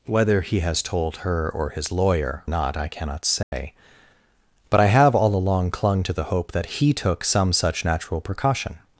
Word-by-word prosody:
Whether 110 -3 +2
he 105 +4 -2
has 85 -2 0
told 85 -4 -4
her 85 -3 -3
or - - -4
his 80 0 -6
lawyer 90 -3 0
not - - -3
I 75 0 -4
cannot 80 0 -8
say, - - -1 1.0
but 105 - +4
I 105 - +7
have 135 +5 +7
all 110 -2 +3
along 95 -1 0
clung 100 -2 0
to 90 - -3
the - - -4
hope 90 -3 -3
that 85 - -2
he 145 0 +1
took 95 -9 -2
some 95 -3 +3
such 85 - +1
natural 80 0 -3
precaution. 115 - -2
95 Hz, 185 wpm, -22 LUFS, 85-105 Hz, 1.0 s, I